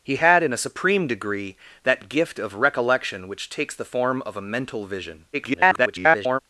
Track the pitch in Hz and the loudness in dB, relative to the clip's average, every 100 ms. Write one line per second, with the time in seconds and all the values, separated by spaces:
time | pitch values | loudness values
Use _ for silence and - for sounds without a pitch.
0 | - 135 165 175 160 120 131 - 180 202 | -4 4 6 6 4 -2 -4 -2 0 2
1 | 156 107 107 101 98 - - - 127 127 | 0 -2 -4 -6 -6 -12 -20 -4 0 0
2 | 98 143 165 - 104 98 139 131 120 127 | 0 -2 -2 -4 -8 0 2 2 2 0
3 | - 98 92 98 - - 147 - - 127 | 0 -10 -12 -12 -10 -6 -6 -6 -6 -2
4 | 127 131 107 101 98 117 131 117 98 95 | 0 -2 -6 -10 -6 -6 -6 -8 -8 -8
5 | 85 78 80 143 - 139 185 180 123 - | -10 -16 _ -10 -4 4 4 4 0 0
6 | 156 160 127 131 | 0 2 2 -2